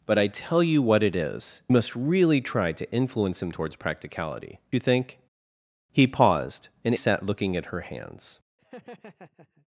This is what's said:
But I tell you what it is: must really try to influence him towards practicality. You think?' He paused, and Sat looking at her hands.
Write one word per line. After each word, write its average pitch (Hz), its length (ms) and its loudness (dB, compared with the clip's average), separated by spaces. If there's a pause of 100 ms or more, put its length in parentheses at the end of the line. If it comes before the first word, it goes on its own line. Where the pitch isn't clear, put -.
But 104 120 2
I 104 100 4
tell 170 360 0
you 160 180 2
what 107 220 4
it 95 120 0
is: 71 540 -6
must 123 260 4
really 156 440 2
try 95 320 -2
to - 200 -8
influence 110 500 0
him 87 100 -4
towards 80 240 -6
practicality. - 840 -8 (120)
You 127 80 0
think?' 127 400 0 (720)
He 135 140 6
paused, 90 640 2 (140)
and 117 120 2
Sat - 280 0
looking 98 320 -4
at 85 120 -4
her 87 160 -8
hands. - 580 -16 (1400)